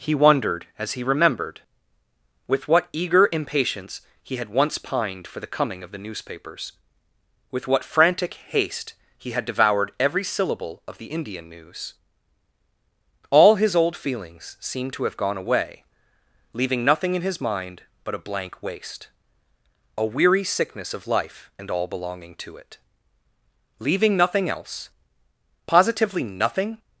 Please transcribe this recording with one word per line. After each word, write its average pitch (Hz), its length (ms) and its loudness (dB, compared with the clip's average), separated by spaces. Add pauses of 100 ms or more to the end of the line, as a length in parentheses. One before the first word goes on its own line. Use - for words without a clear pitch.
He 156 140 0
wondered 135 500 4 (140)
as 107 140 -6
he 127 100 -6
remembered 131 580 0 (840)
with 135 200 -2
what - 240 4
eager 175 400 4
impatience 139 680 -4 (220)
he 131 140 -6
had 113 120 -6
once 139 300 2
pined 95 480 -4
for - 120 -12
the 101 140 -10
coming 101 300 -4
of 90 80 -14
the 101 80 -10
newspapers, 98 720 -12 (800)
with 127 160 -4
what 131 160 2
frantic 170 500 2
haste - 600 -6 (240)
he 127 100 -10
had 113 160 -4
devoured 104 540 2
every 147 240 0
syllable 113 640 -4
of - 100 -12
the - 140 -12
Indian 104 360 -8
news. 82 460 -14 (1400)
All 180 280 10
his 190 180 0
old 170 200 2
feelings 90 640 -10
seemed 131 340 -6
to 135 100 -6
have 113 180 -4
gone 101 160 0
away, 95 460 -2 (680)
leaving 123 320 -2
nothing 160 300 0
in 180 80 -4
his 185 180 -6
mind 92 440 -8 (200)
but 101 120 -6
a 90 100 -14
blank 98 380 -8
waste, - 460 -10 (880)
a 110 60 2
weary 175 380 2
sickness - 520 -4
of 101 120 -10
life 104 520 -2
and 98 100 -10
all 90 160 0
belonging 90 520 -8
to 80 200 -14
it. - 220 -20 (1000)
Leaving 190 400 2
nothing 180 320 2
else - 400 -8 (800)
positively 185 560 4
nothing? 120 580 -2 (200)